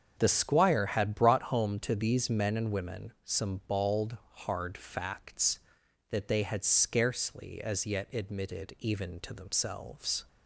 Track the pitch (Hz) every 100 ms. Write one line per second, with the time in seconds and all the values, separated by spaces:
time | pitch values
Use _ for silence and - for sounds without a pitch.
0 | _ _ 113 - - 151 190 127 98 110
1 | 104 104 117 127 - 123 107 101 - 104
2 | 107 123 - 110 104 110 113 101 90 95
3 | 104 - - - 104 95 - 101 101 107
4 | 110 117 - - - 92 90 95 - -
5 | 92 101 - - - - _ _ _ _
6 | _ 107 - 107 101 104 - - - 120
7 | 123 - - - 95 92 110 98 104 98
8 | - 117 101 98 98 95 95 - 117 104
9 | 90 87 - 104 90 - 107 95 60 -
10 | - - - _